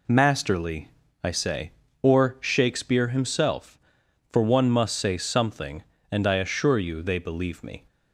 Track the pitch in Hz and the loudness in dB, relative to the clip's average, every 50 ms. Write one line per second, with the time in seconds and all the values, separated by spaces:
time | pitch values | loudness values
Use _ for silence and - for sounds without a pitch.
0 | _ - 120 131 139 143 139 135 - - 98 87 82 82 80 78 - - _ _ | _ 2 4 4 6 4 2 0 0 0 0 0 0 -4 -6 -8 -10 -14 _ _
1 | _ _ _ _ - 90 85 - - 92 80 62 - - _ _ _ _ _ _ | _ _ _ _ -6 -4 -4 -2 -4 -4 -4 -6 -8 -12 _ _ _ _ _ _
2 | - 135 131 131 131 127 127 - - - - - 127 127 123 - - - 127 123 | 4 4 6 6 4 2 0 -6 -6 -2 2 2 2 2 0 -4 -4 0 0 0
3 | 123 120 123 135 131 - - - 156 135 76 64 - - _ _ _ _ _ _ | 0 0 -2 -4 -4 -2 -2 0 0 0 -2 -4 -10 -18 _ _ _ _ _ _
4 | _ _ _ _ _ _ - 120 110 110 123 131 131 123 120 117 117 107 - - | _ _ _ _ _ _ 0 0 2 4 4 4 4 4 2 2 0 0 -4 -4
5 | - 104 92 87 - - - 123 117 107 - - - 69 73 80 - _ _ _ | -2 -2 -2 -2 -6 -2 0 0 0 -2 -4 -8 -10 -10 -10 -14 -16 _ _ _
6 | _ _ 101 104 101 104 95 95 95 - - - - 147 135 110 90 85 80 80 | _ _ -2 0 2 2 2 0 -2 -2 -4 0 0 2 2 2 -2 -4 -6 -6
7 | 85 98 90 87 80 85 82 85 90 87 85 - - - 50 - _ _ _ _ | -4 -4 -4 -4 -4 -6 -6 -6 -6 -6 -6 -10 -14 -16 -16 -16 _ _ _ _
8 | _ _ | _ _